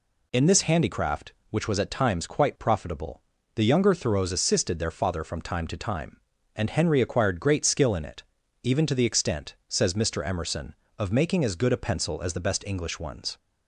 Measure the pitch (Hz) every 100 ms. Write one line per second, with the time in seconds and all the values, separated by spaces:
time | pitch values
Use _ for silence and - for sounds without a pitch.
0 | _ _ _ 123 151 196 - 165 117 -
1 | 78 73 - _ _ 107 - 98 95 -
2 | 131 90 - - 143 - - 107 87 73
3 | 80 - _ _ _ - 110 156 196 175
4 | 123 98 92 90 - 208 - 82 82 -
5 | 98 82 78 82 - 87 82 82 - 87
6 | 55 - _ _ _ - - - 170 143
7 | 110 127 104 87 143 151 - - 131 90
8 | 67 - _ _ _ _ 120 131 160 127
9 | 117 - - 76 69 - _ - 101 95
10 | 107 - 78 90 82 - 69 - _ -
11 | 101 120 170 185 123 85 123 123 - 87
12 | - 76 87 87 95 - 104 95 85 -
13 | 78 64 - - _ _